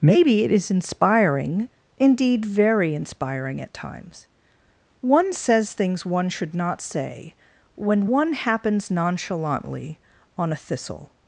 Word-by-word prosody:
Maybe 220 Hz, -, +6 dB
it -, -, -1 dB
is 205 Hz, -2 st, +2 dB
inspiring, 185 Hz, -, +2 dB, 0.3 s
indeed 255 Hz, -4 st, +4 dB
very 210 Hz, -5 st, +2 dB
inspiring 135 Hz, -2 st, -6 dB
at -, -, -13 dB
times. -, -, -14 dB, 0.8 s
One 310 Hz, +9 st, +4 dB
says 225 Hz, -9 st, +1 dB
things 185 Hz, -3 st, -2 dB
one 180 Hz, 0 st, -1 dB
should 175 Hz, -2 st, -6 dB
not 175 Hz, 0 st, -3 dB
say -, -, -8 dB, 0.4 s
when 205 Hz, 0 st, 0 dB
one 295 Hz, +7 st, +2 dB
happens 225 Hz, -6 st, -1 dB
nonchalantly 170 Hz, -4 st, -4 dB, 0.4 s
on 170 Hz, -2 st, -2 dB
a 155 Hz, -, -3 dB
thistle. -, -, -9 dB
200 Hz, 120 wpm, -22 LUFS, 170-225 Hz, 0.8 s, Maybe